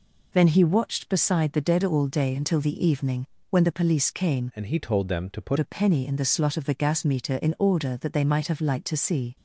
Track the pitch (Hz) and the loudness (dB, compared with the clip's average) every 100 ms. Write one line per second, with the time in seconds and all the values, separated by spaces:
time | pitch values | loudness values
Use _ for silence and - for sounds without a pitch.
0 | _ _ _ 180 175 160 165 196 - - | _ _ _ 4 6 6 4 4 0 -8
1 | - 190 - 175 156 151 147 175 190 151 | -4 -2 0 0 0 0 0 0 2 0
2 | 139 147 135 135 147 160 147 - 175 139 | 0 0 -2 -2 -2 0 0 0 0 0
3 | 135 127 131 - - 185 170 - 170 156 | -2 -4 -6 -14 -2 2 2 2 0 2
4 | - - 185 131 123 - 101 160 - 104 | -2 -2 -2 -2 -4 -6 -4 -4 0 0
5 | 95 85 92 - - 127 147 - 202 151 | 0 -2 -4 -8 -2 -2 -2 0 0 2
6 | 131 139 135 - 151 156 139 139 147 160 | 0 -2 -2 0 0 -2 -4 0 0 0
7 | 147 131 - 131 156 - 196 180 135 127 | 0 -2 -2 -2 -2 0 0 2 -2 -4
8 | 151 151 143 151 151 156 151 131 - 151 | -4 0 0 0 -2 -2 0 -2 -4 -4
9 | - 156 120 - | -2 -2 -4 -8